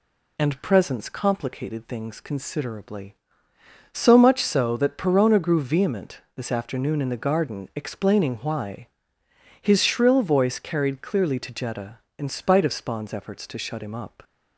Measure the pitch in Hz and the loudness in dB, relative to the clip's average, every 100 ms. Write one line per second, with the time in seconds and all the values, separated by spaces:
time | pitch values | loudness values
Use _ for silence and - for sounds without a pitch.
0 | _ _ _ - 147 135 - 196 175 123 | _ _ _ -2 -2 -2 4 4 4 -4
1 | - - 202 196 131 - 120 113 - 120 | -6 -2 0 0 -6 -6 -8 -8 -8 -8
2 | 110 - - 147 - 151 127 107 - 104 | -8 -12 -8 -8 -6 -6 -6 -8 -10 -12
3 | 98 _ _ _ _ _ _ - _ - | -12 _ _ _ _ _ _ -20 _ 0
4 | - 240 247 254 - 147 120 117 143 - | 6 8 8 4 0 0 0 0 -2 0
5 | 185 185 220 214 170 170 127 160 190 107 | 2 4 4 4 4 0 2 0 0 -2
6 | 87 - _ - 123 120 - 131 139 151 | -8 -18 _ -12 -4 -4 -2 -4 -2 0
7 | 131 120 139 156 147 101 98 - - - | -2 -2 -2 -2 -2 -6 -8 -12 -12 -2
8 | 196 208 147 117 139 156 101 101 120 _ | 2 2 2 -2 -4 -4 -6 -10 -16 _
9 | _ _ _ _ _ _ - 202 - - | _ _ _ _ _ _ 2 4 2 2
10 | 240 269 185 143 127 - - 156 139 135 | 4 4 4 2 2 -2 -6 -2 -2 -4
11 | - 202 170 131 - 117 120 107 98 117 | -4 0 0 -2 -6 -8 -6 -6 -10 -16
12 | _ - 139 - - 190 160 - - 113 | _ -10 -8 -4 2 4 2 -4 -6 -6
13 | 107 104 - 101 - 113 - 113 107 113 | -6 -8 -10 -14 -12 -10 -8 -8 -8 -10
14 | 104 - - _ _ | -10 -16 -20 _ _